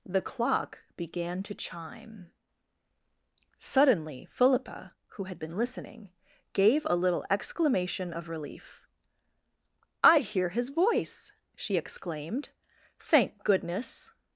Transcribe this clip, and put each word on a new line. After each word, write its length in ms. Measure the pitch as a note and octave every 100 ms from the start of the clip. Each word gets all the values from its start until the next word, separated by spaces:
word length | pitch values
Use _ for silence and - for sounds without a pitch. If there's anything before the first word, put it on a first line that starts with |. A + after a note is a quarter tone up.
The 160 | - F#3
clock 600 | F#3 - B3 G3+ - - _
began 480 | - E3+ F3 E3+ F#3
to 120 | G3
chime. 760 | G#3+ - F3 D#3+ - C#2+ - E3+ _ _ _ _ _ _ _ _ _ _ _ _ _
Suddenly 720 | - C4 D4 F3+ D#3 B2+ -
Philippa, 640 | - B3+ B3+ - - F#3 _ _ -
who 80 |
had 140 | F#3 E3+
been 180 | D#3+ E3+
listening, 540 | D#3 - D3+ - - _ _ _ _
gave 340 | - G3 D4 -
a 100 | F3
little 280 | F3+ E3+ -
exclamation 840 | G#3 - - D#4 G#3+ F3+ - F3+
of 180 | D#3+ E3
relief. 560 | D#3+ D3 - - - _ _ _ _ _ _ _ _ _ _ _ _
"I 160 | D4 E4
hear 300 | G#3 F#3+ F#3
his 200 | F#3+ B3
voice!" 640 | D4 G4 D#4 D#3+ - - _ _
she 220 | - - F#3
exclaimed. 720 | - - F3+ D3+ D3+ A#3+ - _ _ _ _ _
"Thank 440 | - C#4+ G3 _
goodness!" 720 | - F#3+ E3+ F3+ - - - _ _